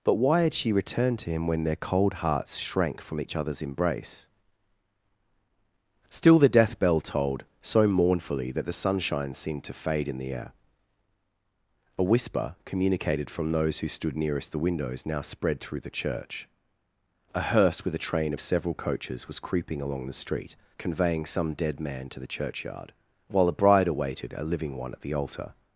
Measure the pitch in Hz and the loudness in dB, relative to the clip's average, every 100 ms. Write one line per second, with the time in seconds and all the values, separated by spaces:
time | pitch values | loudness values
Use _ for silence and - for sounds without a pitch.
0 | - 101 127 170 165 - 117 98 - - | 2 4 4 4 2 0 2 2 2 0
1 | 127 117 - 80 82 80 80 78 - 92 | 0 0 -2 -2 0 0 0 -2 0 2
2 | 101 - 80 73 - - - 98 82 - | 2 2 0 0 -2 -6 -2 0 0 -2
3 | - 78 71 78 76 71 71 69 87 60 | -8 -8 -4 -4 -4 -4 -6 -2 0 -2
4 | - - - _ _ _ _ _ _ _ | -8 -14 -16 _ _ _ _ _ _ _
5 | _ _ _ _ _ _ _ _ _ _ | _ _ _ _ _ _ _ _ _ _
6 | _ - 165 165 139 113 113 - 92 80 | _ 4 8 8 8 8 6 4 2 2
7 | - 76 69 67 - _ - 113 107 92 | 0 -2 0 -2 -10 _ 0 4 4 4
8 | 87 87 - 69 64 67 71 - 98 98 | 4 2 0 -4 -2 -4 -4 -2 0 0
9 | - 73 71 67 80 73 - - 85 78 | -2 -2 -4 -4 -6 -6 -8 -6 -2 -2
10 | 71 65 65 64 58 _ _ _ _ _ | -2 -4 -6 -6 -8 _ _ _ _ _
11 | _ _ _ _ _ _ _ _ _ - | _ _ _ _ _ _ _ _ _ -2
12 | 92 123 - 60 58 - - 95 95 92 | 2 2 2 -4 -4 -8 -6 0 2 2
13 | - 73 73 - 80 80 80 78 76 - | 0 -2 -2 -4 -2 0 0 -2 -4 -4
14 | 80 73 76 71 - 76 85 82 65 65 | -4 -2 -2 -2 -4 -2 -2 -2 -4 -6
15 | - 78 - - 85 71 - 73 69 - | -4 -4 -6 -2 -2 -2 -6 -8 -8 -6
16 | 76 60 - - - _ _ _ _ _ | -4 -4 -8 -14 -14 _ _ _ _ _
17 | _ _ _ 90 87 113 95 - 92 80 | _ _ _ -6 2 4 4 2 -4 -4
18 | - 82 78 73 - 87 87 78 - 69 | -2 0 0 -2 0 0 0 -4 -4 -4
19 | - 64 - 73 - 90 - 73 69 69 | -6 -8 -8 -10 -4 -4 -4 -6 -4 -4
20 | 65 67 - 64 - - _ - 92 78 | -6 -6 -4 -4 -6 -18 _ -8 -6 0
21 | 87 82 76 98 80 73 80 71 76 67 | 2 2 -2 -2 -2 -2 -4 -2 -6 -8
22 | 65 - 64 - 69 - - 50 50 _ | -10 -12 -10 -6 -6 -6 -10 -12 -14 _
23 | _ _ _ 98 90 80 98 98 90 71 | _ _ _ 4 4 6 8 8 6 0
24 | 69 65 - 50 78 82 78 65 64 - | -2 -4 -8 -6 -4 -2 -4 -6 -8 -8
25 | 71 73 69 - 50 - _ | -4 -4 -4 -6 -10 -14 _